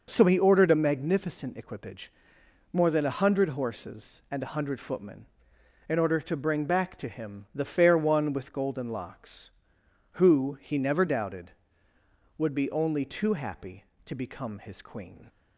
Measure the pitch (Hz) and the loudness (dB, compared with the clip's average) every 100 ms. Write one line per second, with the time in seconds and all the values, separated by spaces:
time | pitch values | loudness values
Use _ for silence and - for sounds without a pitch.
0 | - - 185 180 190 190 180 156 151 143 | -4 4 6 6 6 6 6 4 4 0
1 | 147 196 180 - 131 120 - 107 101 95 | 0 -2 -2 -10 -10 -12 -12 -12 -12 -14
2 | - _ _ _ _ _ _ 175 170 151 | -18 _ _ _ _ _ _ 2 4 4
3 | 143 - 196 196 180 135 127 113 - 107 | 0 2 2 4 2 0 -4 -4 -12 -14
4 | - - _ 139 131 151 143 131 - 135 | -16 -18 _ -6 -4 -4 -4 -6 -6 -8
5 | 101 104 110 _ _ _ _ _ - 160 | -8 -16 -20 _ _ _ _ _ -4 0
6 | 165 160 - 151 147 151 147 180 180 - | 2 0 -2 -4 0 -2 0 0 -2 -6
7 | 127 - 110 101 101 135 139 - 175 170 | -10 -8 -10 -12 -12 -6 -4 4 6 6
8 | 151 156 151 139 131 143 135 127 120 110 | 4 2 0 -4 -6 -6 -4 -4 -6 -6
9 | 90 - - - - _ _ _ _ _ | -8 -14 -16 -16 -18 _ _ _ _ _
10 | _ - 185 147 135 143 - 147 131 151 | _ 4 6 6 2 -6 -4 -2 0 0
11 | 180 127 98 92 87 _ _ _ _ _ | 0 0 -2 -8 -14 _ _ _ _ _
12 | _ _ _ - 156 143 139 156 160 151 | _ _ _ -2 -2 0 -2 0 0 0
13 | 135 - 214 180 123 - 95 92 _ _ | -4 -2 -2 0 -4 -8 -14 -16 _ _
14 | - 123 127 - 123 101 - 95 - 113 | -12 -8 -8 -8 -10 -10 -14 -16 -14 -14
15 | 92 - - _ _ | -14 -18 -20 _ _